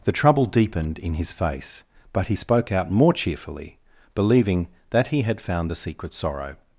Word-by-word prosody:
The -, -, +2 dB
trouble 145 Hz, -3 st, +5 dB
deepened 105 Hz, -10 st, 0 dB
in 85 Hz, -3 st, -5 dB
his 85 Hz, +1 st, -3 dB
face, 75 Hz, -7 st, -5 dB, 0.3 s
but 95 Hz, -1 st, -2 dB
he 105 Hz, -, 0 dB
spoke 120 Hz, +3 st, +1 dB
out 95 Hz, -3 st, 0 dB
more 140 Hz, -, +6 dB
cheerfully, 85 Hz, -, -6 dB, 0.4 s
believing 100 Hz, -5 st, +3 dB, 0.2 s
that 120 Hz, +2 st, +3 dB
he 145 Hz, -2 st, 0 dB
had 115 Hz, -1 st, -2 dB
found 85 Hz, -2 st, -3 dB
the 85 Hz, -, -5 dB
secret -, -, -5 dB
sorrow. 70 Hz, -1 st, -5 dB
95 Hz, 175 wpm, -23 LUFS, 85-120 Hz, 0.4 s, more